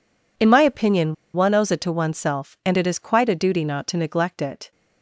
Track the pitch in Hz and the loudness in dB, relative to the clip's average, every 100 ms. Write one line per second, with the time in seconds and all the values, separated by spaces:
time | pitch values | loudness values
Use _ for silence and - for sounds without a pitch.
0 | _ _ _ _ 220 254 302 - 214 190 | _ _ _ _ 4 6 4 2 0 2
1 | 156 156 _ 175 190 208 208 175 180 165 | 0 -4 _ -2 2 2 0 -2 -2 -2
2 | 160 156 160 143 139 _ 185 185 180 170 | -4 -2 -4 -4 -8 _ -2 0 0 -4
3 | - 226 240 170 185 180 151 143 - 170 | -2 0 0 0 0 0 -2 -4 -4 -4
4 | 160 170 175 - 139 - - _ _ _ | -2 -2 -4 -4 -8 -8 -20 _ _ _